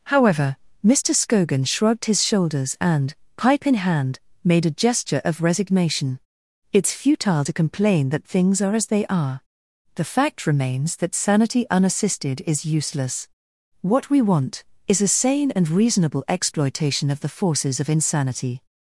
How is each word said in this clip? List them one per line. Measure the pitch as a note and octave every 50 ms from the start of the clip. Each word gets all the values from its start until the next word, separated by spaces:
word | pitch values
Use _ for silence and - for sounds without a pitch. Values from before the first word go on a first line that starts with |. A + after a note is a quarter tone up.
| _
However" | - C#4+ C#4 B3+ G#3+ E3 D3 C#3+ C#3 C#3 _ - - - _ -
Mister | G3+ C#4 - - - D#4+
Scogan | - - - A#3+ G3+ F3 D3+ C#3+ C3+ C3
shrugged | - - - G#3+ G#3+ A#3 A3+ -
his | - G#3 - -
shoulders | - A3+ G3 F3+ D#3+ D3+ C#3 C3+ C3+ - _
and, | F3+ F3+ D#3+ D3 C3+ C3+ - _ - _ _
pipe | - - B3 C#4+ C#4+ -
in | C#4+ C4
hand, | G#3 F3+ F#3 E3+ D3 C3+ C3 C3 - _ - - _ -
made | F3 E3+ E3+ E3
a | E3+ D3
gesture | - - A#3 A#3+ - - - D3+ C3+ -
of | F3 D#3+ -
resignation | E3 E3+ F3 F#3+ G3 - F#3+ F#3 F3 D#3+ - - D3 C3+ B2+ - _ _ _ _ _ _ _ _ _ _ -
"It's | G3+ F3 - -
futile | - - C#4 D#4 - - G#3 E3+ D3 C#3+
to | - E3
complain | - D#3+ D3+ - - G3+ G#3+ F#3+ D#3 C3+ C3
that | D3+ F3+ _
things | - - F#3+ F3+ F#3+ G3 F#3+
are | G#3 F#3+ G#3
as | A3+ -
they | - A3 G3+ G#3
are. | - G3 F3 D3 C3+ C3 C3+ _ _ _ _ _ _ _ _ _ _ _
The | - E3
fact | - - B3+ C#4 D4+ _ - -
remains | E3 D3 C#3+ C3 B2+ B2+ C3 C#3+ E3 -
that | - F3+ E3+ -
sanity | - - - G3+ G#3 A3+ A3+ - B3 A3+ -
unassisted | F3+ F#3 F#3+ F#3 - - - G3 - - - C#3+ C3 C#3 -
is | E3+ D#3 - -
useless. | D#3 D#3 D#3 C#3+ - - C#3+ C3 B2+ - - - _ _ _ _ _ _ _ _ _ _ _
What | - F3+ A3 C4+ - -
we | C#4+ C#4+
want, | A#3+ G3+ F#3 D3+ C3 A#2 - - - - - _ _
is | - G3+ -
a | G3+ F3+
sane | - - - B3+ C#4 C#4+ D4 C4+
and | - G3 F3 D#3
reasonable | D#3+ F#3+ A3+ A#3+ - G3+ E3+ D3 - C#3 - -
exploitation | F3+ F3+ - - - D#3+ C#3+ C3+ - - D#3 C#3+ C3 - D3+ C#3
of | C#3+ C#3+
the | - D3+
forces | - - G#3+ F3+ D3 - - C#3 C3 -
of | C#3+ D3+
insanity. | D#3 D#3+ D3+ - - D3+ C3+ C3 A#2+ - - B2+ B2 C3 _ _ _ _